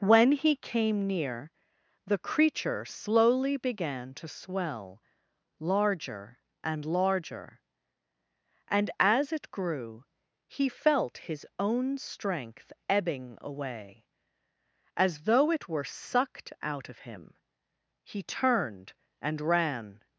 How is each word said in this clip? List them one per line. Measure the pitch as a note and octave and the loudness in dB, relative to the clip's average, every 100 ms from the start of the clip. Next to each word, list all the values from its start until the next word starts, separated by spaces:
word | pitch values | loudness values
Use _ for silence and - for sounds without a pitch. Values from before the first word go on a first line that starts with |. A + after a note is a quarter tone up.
When | G3 A3+ A#3+ | 8 8 8
he | C#4+ D#4 | 6 2
came | D4 - A#3 A3 G#3 | 0 -2 0 0 0
near, | G3 F#3+ C#3 A#2+ D3 _ _ _ _ _ - | 0 0 -2 -4 -10 _ _ _ _ _ -2
the | G3 | -2
creature | - - D#4 - D#3 G#2+ | 0 2 2 2 -2 -2
slowly | A#2 - - A3+ A3+ B3+ C4+ | -6 -8 2 4 6 4 0
began | C#4 B3+ A3 D#3+ C3 B2+ | 0 -2 -2 -4 -4 -8
to | C3 D#3 | -10 -12
swell | - - F#3+ E3+ A#2+ F#2+ G2 _ _ _ _ _ _ | -12 -6 -4 -2 -4 -8 -16 _ _ _ _ _ _
larger | D#3+ G3 G#3 F#3 - G#2 G#2+ B2 _ _ | 0 2 2 0 -6 -10 -12 -18 _ _
and | D#3 D#3 D3+ | -4 -4 -2
larger, | F3 F#3+ F#3+ D#3+ A2 F2 A#2 _ _ _ _ _ _ _ _ _ _ _ | 2 2 0 -4 -12 -12 -20 _ _ _ _ _ _ _ _ _ _ _
and | G#3 G#3 - | 0 0 2
as | F#3 A#3+ C#4+ | 2 4 0
it | D#4 - | -6 -8
grew | - F3+ D3 A2+ A2+ _ _ _ _ _ | -6 -4 -4 -6 -12 _ _ _ _ _
he | - C#4 | -2 -2
felt | - D4+ C#4+ C3 - - | 2 2 4 0 -4 -8
his | D3+ - - | -8 -8 -4
own | G3+ A#3+ C4 C#4 | 0 0 0 -4
strength | - - G#3 E3+ A#2 - - - - | -8 -6 -4 -2 -6 -14 -20 -12 0
ebbing | G3+ F3 C3+ B2+ A#2+ | 0 0 -4 -8 -10
away, | - C#3+ C3+ A#2 G2+ A2 _ _ _ _ _ _ _ _ _ - | -10 -6 -6 -6 -12 -20 _ _ _ _ _ _ _ _ _ 2
as | F#3 D3+ | 2 2
though | D#3+ A#3+ D4+ | 4 4 6
it | E4 - | 2 0
were | D#3 | -4
sucked | C#3 - - B3 C4+ - - - | -4 -10 0 0 0 -6 -16 -8
out | D3 C#3+ - | -6 -6 -8
of | B2 | -14
him. | B2+ G2+ E2 _ _ _ _ _ _ _ | -12 -12 -14 _ _ _ _ _ _ _
He | - G#3 | -10 -8
turned | - - C4 A#3 C3 G2 F#2+ - _ _ | -6 0 2 2 0 -6 -18 -20 _ _
and | D3 D#3 | -4 -2
ran. | D3+ F3 D#3+ B2+ G#2+ G2 _ | 2 2 2 -2 -8 -14 _